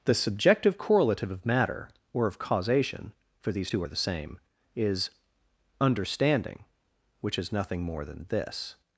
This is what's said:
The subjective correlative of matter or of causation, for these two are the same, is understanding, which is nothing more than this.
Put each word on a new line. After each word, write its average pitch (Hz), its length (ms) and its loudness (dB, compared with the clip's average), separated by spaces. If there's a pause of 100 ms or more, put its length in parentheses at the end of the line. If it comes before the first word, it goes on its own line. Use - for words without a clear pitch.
The 123 100 6
subjective 180 640 4
correlative 123 500 4
of 92 160 -10
matter 117 440 0 (220)
or 120 140 0
of 95 140 -4
causation, 113 720 -2 (260)
for - 120 -4
these 95 180 -4
two 95 180 -2
are 85 60 -2
the 76 80 -12
same, 78 460 -6 (340)
is 101 360 -2 (720)
understanding, 135 840 0 (560)
which - 180 -2
is 90 140 -6
nothing 95 300 -2
more 82 220 -4
than 73 240 -12
this. - 460 -4 (240)